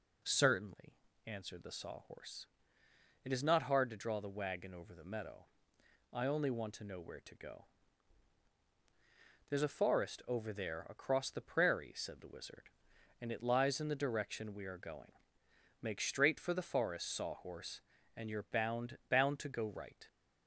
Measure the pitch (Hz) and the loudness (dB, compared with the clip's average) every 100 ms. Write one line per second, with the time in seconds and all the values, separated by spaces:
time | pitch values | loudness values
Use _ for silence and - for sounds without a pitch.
0 | _ _ - - 139 101 101 - - _ | _ _ 0 4 6 4 -2 -12 -20 _
1 | _ _ - 104 - 87 82 - 87 - | _ _ -10 -8 -8 -10 -10 -8 -8 -10
2 | - - - - - _ _ _ _ - | -12 -14 -12 -14 -16 _ _ _ _ -20
3 | _ _ 135 127 143 165 143 135 127 107 | _ _ -2 2 6 4 6 4 4 0
4 | 117 107 101 98 95 90 95 87 82 82 | -2 -2 -2 -2 -2 -2 -6 -10 -10 -12
5 | 80 107 80 52 - _ _ _ _ _ | -6 -6 -6 -12 -20 _ _ _ _ _
6 | _ 123 131 151 139 117 107 - 104 92 | _ -2 0 2 2 0 -2 -6 -8 -8
7 | 82 76 - - 76 50 - _ _ _ | -8 -12 -14 -12 -12 -12 -16 _ _ _
8 | _ - _ _ _ _ _ _ _ _ | _ -20 _ _ _ _ _ _ _ _
9 | _ - - _ _ 143 147 - 220 180 | _ -20 -20 _ _ 0 0 4 4 6
10 | 98 - - 120 110 104 90 80 - - | 2 -4 -2 -2 -2 -4 -2 -4 -8 -10
11 | - 135 - - - - 175 101 69 - | 2 2 2 -6 -2 4 4 4 -2 -8
12 | - 76 - - - - - _ _ - | -8 -8 -12 -12 -12 -14 -20 _ _ -20
13 | - _ 117 113 120 123 135 135 151 143 | -20 _ -6 -2 4 6 4 2 -2 0
14 | 139 113 101 - 110 101 95 90 85 76 | 2 2 0 -4 -6 -6 -6 -6 -8 -10
15 | - - _ _ _ _ _ _ 117 104 | -12 -20 _ _ _ _ _ _ -4 0
16 | - - 147 - - 175 - 139 107 85 | -2 6 6 6 0 -2 2 2 2 0
17 | - - 87 78 90 85 - - _ _ | -4 -2 -4 -4 -6 -8 -8 -12 _ _
18 | _ - 110 107 - 113 113 117 120 - | _ -8 -4 -4 0 0 2 0 -4 -10
19 | _ 127 139 143 143 127 107 87 62 - | _ 6 6 2 -4 -2 -2 -4 -10 -14
20 | - _ _ _ | -20 _ _ _